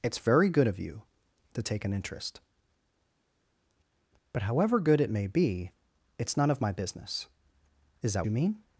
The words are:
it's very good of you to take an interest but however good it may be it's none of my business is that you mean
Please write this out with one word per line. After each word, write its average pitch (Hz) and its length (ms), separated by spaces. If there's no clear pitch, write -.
it's 120 140
very 156 320
good 147 180
of 92 120
you 87 240
to - 80
take 104 240
an 98 80
interest - 480
but 117 100
however 185 380
good 151 200
it 139 100
may 104 160
be 98 460
it's - 180
none 147 140
of 135 100
my 104 120
business - 560
is 107 120
that 95 120
you 104 60
mean 175 320